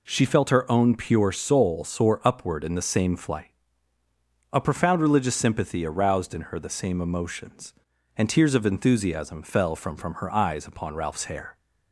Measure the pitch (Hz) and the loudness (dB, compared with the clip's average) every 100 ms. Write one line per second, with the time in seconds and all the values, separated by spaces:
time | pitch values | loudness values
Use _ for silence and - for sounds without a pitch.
0 | - - 135 151 139 127 - 120 120 113 | -6 0 2 4 4 2 4 4 4 2
1 | - 117 98 - - 143 98 82 - - | 2 2 2 -2 2 4 4 0 -8 2
2 | 110 104 131 - 92 78 82 87 - - | 2 4 0 0 -6 -4 -2 -4 -2 0
3 | 92 85 - 76 - _ _ _ _ _ | 0 -2 -4 -8 -10 _ _ _ _ _
4 | _ _ _ _ _ 139 - 139 175 180 | _ _ _ _ _ -2 -2 2 2 4
5 | 156 147 127 - 120 113 95 90 80 80 | 4 4 2 0 0 0 -4 -4 -4 0
6 | 98 95 90 85 80 85 90 - 95 90 | 2 2 -2 -10 -8 -10 -8 -6 -4 -2
7 | 87 87 87 - - - - _ _ _ | -2 -4 -4 -8 -14 -18 -20 _ _ _
8 | _ - 107 - 160 131 107 98 131 120 | _ -4 0 4 4 4 0 2 2 2
9 | 98 78 73 80 - 104 87 80 - 78 | 0 -4 -8 -12 -2 0 0 -2 -8 -8
10 | 85 85 95 107 95 76 - - 80 78 | -10 -8 -4 0 0 -2 -10 -10 -8 -6
11 | 76 - - 73 - - _ _ _ | -6 -6 -10 -10 -12 -18 _ _ _